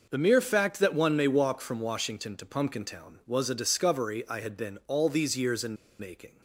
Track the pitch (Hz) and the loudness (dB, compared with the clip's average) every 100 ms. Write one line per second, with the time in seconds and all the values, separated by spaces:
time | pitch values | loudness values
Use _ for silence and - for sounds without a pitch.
0 | _ 139 170 254 247 208 202 - 196 147 | _ 2 6 6 6 2 2 2 2 4
1 | 160 151 143 139 135 131 - 117 113 110 | 2 4 4 4 2 -2 -6 -4 -4 -2
2 | - 104 110 98 - 139 143 120 98 90 | -4 -6 -8 -10 -8 -4 -4 -4 -10 -12
3 | 82 82 - 123 123 120 110 - 180 139 | -18 -20 -4 -2 -2 -2 -2 2 2 2
4 | 110 110 - 110 107 101 107 98 - 143 | -2 -4 -6 -6 -6 -8 -10 -10 -4 2
5 | 156 151 147 123 123 117 117 107 _ - | 2 2 0 0 0 -2 -4 -8 _ -16
6 | 98 85 110 _ | -16 -14 -20 _